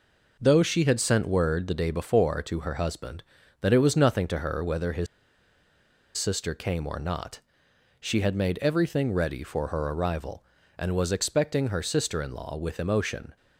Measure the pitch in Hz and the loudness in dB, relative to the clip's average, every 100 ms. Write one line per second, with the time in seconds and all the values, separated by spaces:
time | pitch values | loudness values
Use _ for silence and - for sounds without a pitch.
0 | _ _ _ _ 123 156 170 170 143 117 | _ _ _ _ 6 6 4 2 2 2
1 | - 113 95 92 80 80 90 82 82 80 | 4 2 4 2 2 0 -2 0 0 -2
2 | - 117 80 76 - 82 82 76 82 - | 2 4 4 0 -4 -6 -4 -4 -4 -4
3 | - 80 _ _ _ _ 98 123 143 156 | -12 -14 _ _ _ _ 4 6 4 4
4 | 135 113 90 82 76 76 85 80 87 85 | 4 4 -2 -2 -2 -2 -2 -2 -2 -2
5 | 87 _ _ _ _ _ _ _ _ _ | -6 _ _ _ _ _ _ _ _ _
6 | _ - - 95 85 78 - 87 69 71 | _ -4 -4 -2 -6 -6 -4 -4 -4 -6
7 | 78 82 - - _ _ _ _ _ _ | -4 -6 -8 -16 _ _ _ _ _ _
8 | - 110 98 98 95 90 147 160 165 143 | -2 0 2 2 0 0 0 0 0 0
9 | 135 90 80 67 76 - 71 80 73 76 | 0 0 0 -4 -6 -4 -2 -2 -2 -2
10 | 87 82 65 - _ _ _ - 90 90 | -2 -2 -6 -12 _ _ _ -6 -2 0
11 | 87 95 - 147 151 143 135 95 - 156 | 0 0 0 0 0 0 0 -2 -2 -2
12 | - 82 69 62 - 78 82 - 87 107 | -2 -4 -6 -8 -8 -6 -6 -4 0 0
13 | - - - - _ | -2 -8 -12 -20 _